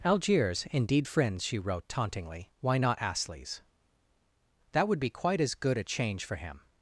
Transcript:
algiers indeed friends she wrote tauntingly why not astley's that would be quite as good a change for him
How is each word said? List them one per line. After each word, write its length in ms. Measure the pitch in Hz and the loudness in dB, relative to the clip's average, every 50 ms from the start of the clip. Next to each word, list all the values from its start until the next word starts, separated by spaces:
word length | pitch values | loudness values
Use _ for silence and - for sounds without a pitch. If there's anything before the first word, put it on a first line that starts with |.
| - | 4
algiers 600 | 175 202 196 - - 202 165 113 92 87 - - - | 4 2 4 4 4 4 4 4 2 0 -2 -4 0
indeed 360 | - 139 120 101 135 147 143 | 0 0 2 4 4 2 2
friends 380 | - - 160 135 110 95 95 - | 2 2 2 2 2 0 -2 -4
she 140 | - 120 104 | -4 -4 -2
wrote 300 | 90 98 92 87 - _ | -2 -2 -4 -4 -4 _
tauntingly 640 | - 135 117 98 - 98 85 80 80 82 95 _ _ _ | -2 -2 -2 -2 -4 -6 -8 -8 -10 -12 -12 _ _ _
why 180 | - 127 131 131 | -2 0 2 2
not 200 | 131 123 117 - | 2 2 0 0
astley's 640 | 113 98 82 - - - 82 69 65 - - - - _ _ _ _ _ _ _ _ _ _ _ _ _ _ _ _ _ _ _ _ _ | -2 -4 -2 -4 -6 -6 -8 -14 -12 -12 -12 -14 -14 _ _ _ _ _ _ _ _ _ _ _ _ _ _ _ _ _ _ _ _ _
that 140 | - 151 190 | 0 0 2
would 140 | 214 208 151 | 2 2 0
be 100 | 131 117 | 0 -4
quite 300 | - - - 175 190 180 | -4 -2 0 0 2 2
as 140 | 151 120 - | 0 0 0
good 220 | _ - 135 127 | _ 0 0 0
a 60 | 113 | 0
change 420 | 95 - - - 120 107 98 92 - | -2 -4 -4 -2 -2 -2 -2 -6 -6
for 120 | - 98 | -8 -8
him 240 | 78 82 82 71 69 _ _ _ _ | -8 -8 -12 -12 -14 _ _ _ _